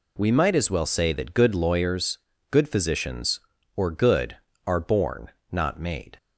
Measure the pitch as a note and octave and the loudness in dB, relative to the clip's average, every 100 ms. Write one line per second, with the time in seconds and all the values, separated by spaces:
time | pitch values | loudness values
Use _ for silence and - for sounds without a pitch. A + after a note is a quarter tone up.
0 | _ - G#2 B2+ F#3 F3 - F#2 D#2+ - | _ -2 2 4 4 2 0 -2 -2 0
1 | E2 C#2 B1+ - A#2+ F#2+ E2+ F2 F2+ F2+ | 0 0 -2 4 4 4 0 2 0 -2
2 | - - _ _ _ C#3 D3 G#2+ E2 D2+ | -6 -8 _ _ _ 0 2 -2 0 -4
3 | C2+ B1 A#1 - _ _ _ - F2+ D#2+ | -4 -6 -6 -8 _ _ _ -4 -4 2
4 | A#2+ E2 B1 - _ _ - F2 E2 G#2+ | 2 2 -2 -10 _ _ -2 -2 0 0
5 | D2 C2 - _ _ F2+ D2+ - E2+ D2 | 0 -6 -16 _ _ -4 -4 -4 -6 -6
6 | - - _ | -10 -20 _